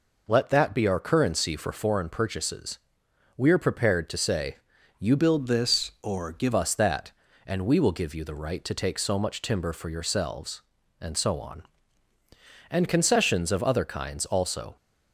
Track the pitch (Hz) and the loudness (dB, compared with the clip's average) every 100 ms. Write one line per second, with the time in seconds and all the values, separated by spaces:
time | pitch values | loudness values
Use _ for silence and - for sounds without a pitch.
0 | _ _ - 117 - 139 156 - 107 92 | _ _ 2 2 4 2 4 2 2 2
1 | - 160 117 82 - 76 - - 107 101 | 2 2 2 0 -4 -4 -6 -4 0 0
2 | 82 - 90 80 - - - - _ _ | -2 -4 -4 -2 -6 -8 -12 -14 _ _
3 | _ _ _ - 135 175 - - 113 87 | _ _ _ 2 4 4 2 2 2 2
4 | 80 87 - 85 69 - _ _ _ _ | 0 -4 -2 0 -2 -8 _ _ _ _
5 | 101 139 165 160 127 120 120 - - _ | 0 4 4 2 2 0 2 -2 -2 _
6 | 107 95 85 80 131 110 82 - 104 73 | -6 -4 -4 -2 0 2 0 2 2 0
7 | - _ _ _ - 95 92 165 123 82 | -8 _ _ _ -8 -4 2 4 4 2
8 | 82 80 78 73 76 90 - - 95 - | -6 -6 -8 -8 -6 -6 -6 -2 -2 -2
9 | - 101 104 - - 104 85 78 85 82 | -2 0 0 -4 -4 -2 -2 -6 -8 -6
10 | - 104 76 - - - _ _ _ _ | -2 -2 -2 -6 -12 -14 _ _ _ _
11 | 87 78 113 78 - - - _ _ _ | -6 -2 -2 -2 -8 -14 -20 _ _ _
12 | _ _ _ - - - - 165 180 170 | _ _ _ -20 -20 -20 -4 0 2 2
13 | 170 233 - 95 85 95 120 113 85 - | 4 4 4 0 0 0 2 0 -2 -6
14 | 67 73 - 98 90 - 57 - _ _ | -8 -8 -2 0 0 -4 -10 -16 _ _
15 | _ | _